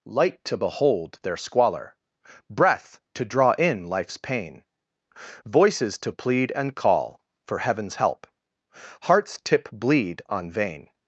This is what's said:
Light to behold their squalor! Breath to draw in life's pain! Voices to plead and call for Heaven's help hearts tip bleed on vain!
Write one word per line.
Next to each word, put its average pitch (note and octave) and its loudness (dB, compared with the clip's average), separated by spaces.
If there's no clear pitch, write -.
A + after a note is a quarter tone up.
Light D3+ -2
to A#2 -4
behold F#2 -2
their F2 -4
squalor! A2 0
Breath D#3 0
to C3 -6
draw B2 4
in A#2 0
life's F#2 -6
pain! F2+ -8
Voices C3 2
to G#2+ -6
plead B2+ 0
and C#3 -4
call D2+ 0
for G2 -6
Heaven's A2 -4
help - -2
hearts - 2
tip - 0
bleed A2 0
on F2 -4
vain! E2+ -6